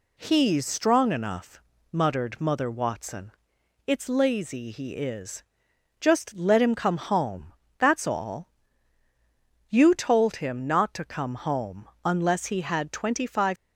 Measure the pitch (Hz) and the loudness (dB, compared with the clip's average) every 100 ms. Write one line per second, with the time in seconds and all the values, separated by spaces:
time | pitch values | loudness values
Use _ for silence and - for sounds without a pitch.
0 | _ _ - 311 254 151 - - 220 247 | _ _ 0 2 4 2 -2 -2 2 4
1 | 254 139 110 90 - - _ _ _ 165 | 2 0 -4 -6 -10 -20 _ _ _ 0
2 | 156 135 120 - 156 143 127 117 120 107 | 0 0 -6 -4 -2 -2 -4 -2 -2 -4
3 | - 104 101 _ _ _ _ _ - 277 | -10 -12 -14 _ _ _ _ _ -4 -4
4 | - 254 269 226 165 127 117 110 131 87 | 0 0 2 0 -6 -10 -10 -10 -10 -6
5 | 139 110 92 - _ _ _ _ _ _ | -6 -6 -12 -16 _ _ _ _ _ _
6 | 311 320 - 196 180 220 240 226 202 170 | 2 2 0 -4 4 4 4 2 0 -2
7 | - 196 127 92 76 _ _ _ 269 320 | 0 0 0 -6 -14 _ _ _ 2 2
8 | 170 92 107 127 175 _ _ _ _ _ | 0 -4 -4 -10 -12 _ _ _ _ _
9 | _ _ _ _ _ _ _ 220 311 349 | _ _ _ _ _ _ _ 6 6 6
10 | - 233 220 - 139 123 135 160 208 - | 2 4 4 0 -6 -4 0 2 2 -4
11 | 165 - 131 123 160 135 107 95 - _ | -8 -6 -6 -4 -2 -2 -4 -10 -18 _
12 | 170 180 170 175 - 196 147 165 151 - | -2 0 2 0 -2 -6 -2 -4 -4 -6
13 | 214 240 247 - 196 185 _ | -4 -4 -4 0 0 -2 _